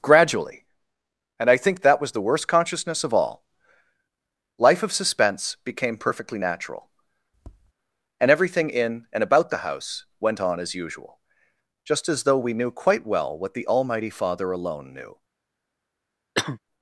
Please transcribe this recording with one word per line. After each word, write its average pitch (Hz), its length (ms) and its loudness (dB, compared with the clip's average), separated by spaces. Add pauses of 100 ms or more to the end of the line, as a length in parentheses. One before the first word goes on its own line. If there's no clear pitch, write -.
Gradually, 143 600 4 (720)
and 117 80 2
I 127 100 8
think 185 240 -2
that 143 200 6
was 139 120 -6
the 104 120 -4
worst 135 220 0
consciousness 170 560 -2
of 127 100 -2
all, 73 320 0 (1120)
life 139 240 6
of 214 100 -4
suspense - 720 -2
became 117 320 -4
perfectly 117 440 -6
natural; 90 520 -6 (1300)
and 127 100 4
everything 170 380 2
in 117 420 -4
and 110 140 -2
about 151 260 2
the - 180 -4
house - 360 -10 (160)
went 107 180 -2
on 90 220 -2
as 85 120 -8
usual, - 460 -12 (640)
just - 240 -2
as 147 160 -2
though 135 160 4
we 120 140 -2
knew 120 180 -4
quite - 340 0
well 78 320 -2
what 92 180 -8
the 123 120 -8
Almighty 113 440 -2
Father 92 420 -4
alone 76 420 -8
knew! 62 240 -18 (1600)